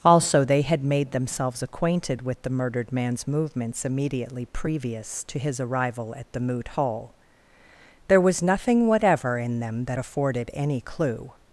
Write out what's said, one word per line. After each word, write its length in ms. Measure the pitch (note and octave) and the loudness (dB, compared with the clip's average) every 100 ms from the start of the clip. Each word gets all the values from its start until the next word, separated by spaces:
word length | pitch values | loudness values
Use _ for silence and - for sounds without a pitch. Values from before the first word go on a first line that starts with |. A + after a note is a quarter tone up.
Also 400 | E3+ E3+ - D3+ | 8 8 8 4
they 200 | C3 C#3 | 6 4
had 200 | C#3+ D#3+ | 4 0
made 280 | C#3 C#3+ C#3 | 2 0 0
themselves 500 | C3 B2+ - C3 A#2+ | -2 -2 -2 -4 -4
acquainted 600 | B2+ - E3+ F3 - B2+ | -10 -2 0 0 -2 -4
with 200 | B2+ A#2+ | -4 -6
the 80 | B2+ | -4
murdered 420 | B2+ B2+ A#2+ A#2 | -2 -2 -2 -2
man's 360 | B2+ B2 A#2+ - | -2 -2 -4 -2
movements 580 | D3 D#3 B2+ A#2 - | -2 -2 -4 -6 -4
immediately 600 | C3+ C3 C#3+ C3+ A#2 B2+ | -4 -2 -2 -2 -6 -8
previous 800 | A#2+ - - D#3 B2+ A2 G#2 - | -8 -6 -4 -4 -4 -8 -10 -12
to 120 | - D3 | -8 -4
his 220 | D3 B2+ | -4 -4
arrival 560 | B2 B2+ B2+ A#2+ A2 B2 | -4 -2 -2 -4 -10 -10
at 140 | - | -10
the 60 | B2 | -4
Moot 300 | B2 B2 - | -4 -4 -4
Hall; 440 | - C3+ A2 A2+ _ _ _ _ _ - - - _ - | -2 -2 -4 -10 _ _ _ _ _ -20 -20 -20 _ 4
there 140 | F#3+ | 6
was 220 | F#3 F3+ | 6 4
nothing 440 | F3 F#3+ - A#3+ A3+ | 2 2 2 4 4
whatever 500 | A3 G#3+ D#3+ B2+ A#2+ | 4 4 4 2 -2
in 220 | A#2+ A#2+ | -2 -2
them 260 | A2+ A2+ | -4 -4
that 140 | B2 B2 | -4 -4
afforded 540 | - - C#3 B2 A#2 | -4 -2 -2 -2 -4
any 280 | - C#3+ C3 | -4 -2 -2
clue. 520 | - - D3 A2 B2+ - _ | -6 -2 -2 -2 -10 -18 _